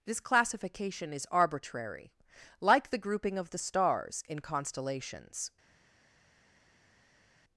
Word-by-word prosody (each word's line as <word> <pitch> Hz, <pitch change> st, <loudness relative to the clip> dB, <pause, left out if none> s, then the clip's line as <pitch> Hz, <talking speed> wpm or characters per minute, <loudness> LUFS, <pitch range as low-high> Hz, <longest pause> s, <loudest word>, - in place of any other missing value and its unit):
This 225 Hz, +2 st, -3 dB
classification 200 Hz, -, +1 dB
is 140 Hz, -1 st, -6 dB
arbitrary 165 Hz, -6 st, 0 dB, 0.5 s
like 270 Hz, -, +7 dB
the 250 Hz, -, -1 dB
grouping 205 Hz, -1 st, -2 dB
of 180 Hz, -3 st, -5 dB
the 180 Hz, -, -7 dB
stars 185 Hz, +1 st, +1 dB
in 155 Hz, -1 st, -7 dB
constellations. 135 Hz, -3 st, -5 dB
180 Hz, 95 wpm, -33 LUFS, 150-210 Hz, 0.5 s, like